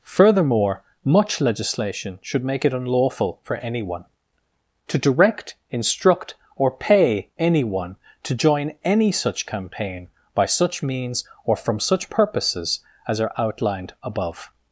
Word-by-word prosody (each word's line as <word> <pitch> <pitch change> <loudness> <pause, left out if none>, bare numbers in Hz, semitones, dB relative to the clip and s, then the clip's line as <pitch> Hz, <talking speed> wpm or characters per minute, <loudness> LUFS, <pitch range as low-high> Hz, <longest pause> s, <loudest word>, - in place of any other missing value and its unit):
Furthermore, 140 - +4 0.2
much 205 +9 +3
legislation 100 -4 -2
should 135 -3 -3
make 135 +2 -2
it 145 - +3
unlawful 125 +1 0
for - - -4
anyone 110 -8 -6 0.8
to - - 0
direct, 170 - +3
instruct, 175 - +2 0.2
or 135 -1 +3
pay 130 - +3
anyone 110 - 0 0.3
to 130 - -2
join 150 +3 +2
any 210 +3 +3
such - - -1
campaign 95 -3 -7 0.3
by - - +3
such 175 0 +2
means 125 -3 -3 0.2
or 110 -3 +1
from 115 -2 -2
such 185 - +1
purposes 205 - +1 0.3
as 110 -1 -2
are 110 - -1
outlined 105 -4 -3
above. - - -6
125 Hz, 125 wpm, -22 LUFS, 105-165 Hz, 0.8 s, Furthermore